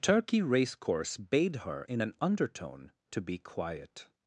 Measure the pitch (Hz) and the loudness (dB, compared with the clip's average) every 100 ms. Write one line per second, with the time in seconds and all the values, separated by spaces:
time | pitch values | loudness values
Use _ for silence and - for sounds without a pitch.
0 | - 214 226 226 165 127 131 - - 82 | 6 4 4 2 4 4 4 -2 -2 0
1 | 80 - 98 139 185 135 87 71 - 120 | -2 -8 0 2 2 -4 -6 -8 -4 -2
2 | 110 - 175 202 143 - 78 67 65 _ | -2 0 0 2 0 -2 -12 -12 -20 _
3 | _ - 90 90 - - 82 78 71 - | _ -6 -4 -6 -6 -6 -6 -6 -12 -20
4 | - _ | -20 _